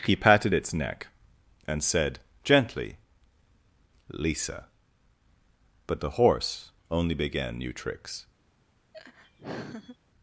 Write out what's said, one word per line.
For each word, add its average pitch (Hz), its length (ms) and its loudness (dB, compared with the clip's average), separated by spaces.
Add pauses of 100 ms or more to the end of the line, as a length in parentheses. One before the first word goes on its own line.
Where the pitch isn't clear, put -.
He 101 100 4
patted 104 400 6
its - 180 -2
neck, 69 360 -4 (600)
and 76 160 -4
said, 73 360 0 (260)
"Gently, 104 540 2 (1080)
Lisa," - 600 -4 (1200)
but 80 120 -4
the 76 120 -4
horse - 600 2 (180)
only 85 240 0
began 71 440 -4
new 62 160 -8
tricks. - 520 -12 (2000)